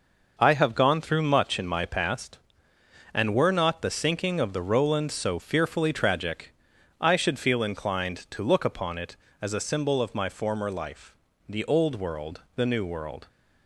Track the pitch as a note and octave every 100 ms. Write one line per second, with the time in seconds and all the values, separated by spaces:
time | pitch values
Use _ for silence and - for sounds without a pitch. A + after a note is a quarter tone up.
0 | _ _ _ - B2+ C#3+ C#3 A2+ C3 D#3
1 | - D#3 D3+ C#3 - - F#2 E2+ F2 G2
2 | F2 B2+ - - _ _ _ _ _ -
3 | - - A2 G#2+ E3+ F#3 D#3+ - F#2+ -
4 | D3+ E3 F#3 F3 G#2+ F#2 F2+ A#2 D3 D3+
5 | D3+ - G#2 F2 - D3+ E3 - D#3 D3+
6 | G#2+ F2 E2+ - - _ _ _ _ _
7 | D#3+ F3 - C3 C3 B2 G#2+ F#2+ G#2 F#2+
8 | F2+ E2+ - - G#2 F#3 - - F2+ E2+
9 | F2 - _ _ G#2 G#2 - D3+ C#3+ C#3
10 | A2 G#2+ F#2+ - G#2+ G#2+ G2+ F#2 D2+ C#2
11 | - _ _ _ - G#2 - D#3 D#3+ A#2+
12 | F#2 D#2 D2+ F2+ _ - B2 A#2 F#2 E2+
13 | D2+ B1 - _ _ _